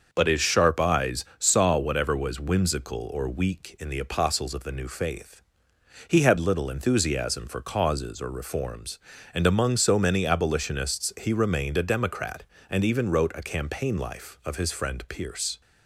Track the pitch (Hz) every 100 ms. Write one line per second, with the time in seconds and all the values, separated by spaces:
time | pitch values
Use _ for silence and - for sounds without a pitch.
0 | _ - 82 78 - - 87 80 85 78
1 | 65 62 - - - 110 92 78 80 73
2 | 73 71 69 65 73 92 90 73 64 60
3 | 58 73 65 64 95 87 - - 76 67
4 | 65 - 78 - 65 69 69 65 64 -
5 | 85 64 - - _ _ _ _ _ -
6 | - 156 139 92 85 85 67 67 123 123
7 | 80 67 62 64 60 67 - 107 82 71
8 | 62 55 64 64 62 78 62 57 57 -
9 | - - - 87 87 101 123 123 - 104
10 | 92 95 82 85 85 76 - 71 65 -
11 | - - - 110 110 78 69 78 90 113
12 | 120 - 50 - - - - 98 104 120
13 | 113 82 80 - - 80 73 - 135 92
14 | 60 55 - - - 76 85 - 69 65
15 | - - 69 - - - _ _